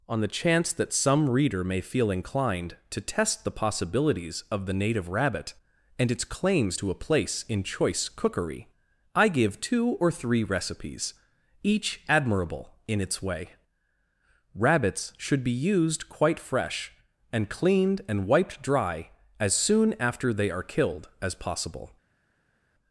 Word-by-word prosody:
On 115 -1 -2
the 105 - +1
chance 165 - +2
that - - -2
some 140 +1 +5
reader 120 -7 +2
may 95 0 -2
feel 115 +1 0
inclined 90 -2 -2
to - - -5
test 220 0 0
the - - -3
possibilities 105 - -1
of 100 -3 -3
the 95 - -3
native 100 -1 -1
rabbit, - - -1 0.5
and 125 -1 +3
its 120 - -1
claims 155 - +1
to 100 +1 -2
a - - -4
place - - 0
in 105 -4 -1
choice 100 - 0
cookery, - - -4 0.5
I 205 +4 +8
give 115 - +1
two 240 -1 +1
or 175 -1 +4
three 120 -6 0
recipes, 95 -4 -4 0.5
each 210 +1 0
admirable 110 - +1
in 105 -2 -1
its 95 - -2
way. - - -5 1.1
Rabbits - - +2
should 140 -3 0
be 125 - 0
used 160 +4 +1
quite 155 +1 +2
fresh, - - -3 0.4
and 110 -4 -1
cleaned 190 +2 +3
and 100 -3 -2
wiped 175 - +3
dry 120 - -1 0.3
as 100 -2 +3
soon 220 - +5
after 120 0 0
they 100 -1 0
are - - -5
killed - - -2
as - - -3
possible. - - -6
120 Hz, 145 wpm, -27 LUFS, 100-165 Hz, 1.1 s, I